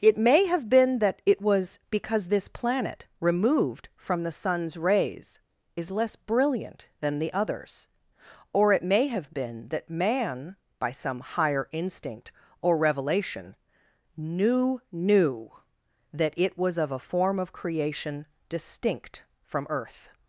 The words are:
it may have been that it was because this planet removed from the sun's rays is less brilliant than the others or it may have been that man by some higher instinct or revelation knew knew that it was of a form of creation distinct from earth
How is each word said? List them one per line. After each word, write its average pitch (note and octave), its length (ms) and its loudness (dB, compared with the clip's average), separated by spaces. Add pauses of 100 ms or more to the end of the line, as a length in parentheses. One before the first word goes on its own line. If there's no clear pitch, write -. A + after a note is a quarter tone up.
it G#3+ 160 6
may C4 280 6
have E4+ 220 -2
been B3+ 300 4
that G#3 300 0
it G3 160 4
was G3 340 2 (140)
because G#3+ 380 -2
this G3+ 180 0
planet A#3+ 580 -4 (140)
removed F3 760 2
from E3+ 280 -2
the E3 80 -2
sun's E3+ 440 -2
rays E3+ 640 0 (360)
is E3+ 160 -4
less A3 240 -2
brilliant A#3+ 720 0 (120)
than D3 180 0
the D#3+ 120 -2
others - 560 -4 (640)
or G#3 220 4
it - 100 2
may G3+ 240 4
have G#3+ 240 -6
been A#2 360 -8
that D3+ 240 -6
man F3 640 -4 (240)
by A#2+ 100 -2
some B2+ 300 -4
higher D3 520 -2
instinct D#3 600 -6 (320)
or E3+ 160 4
revelation C#3+ 760 -2 (600)
knew A#3 640 0 (100)
knew E3+ 600 2 (600)
that D#3 240 0
it F3+ 220 0
was F3+ 220 0
of D3+ 120 0
a C3 140 -6
form F#3 320 0
of F#3 160 -6
creation D3+ 720 -4 (240)
distinct - 760 -4 (180)
from D3 240 -6
earth - 460 -8 (160)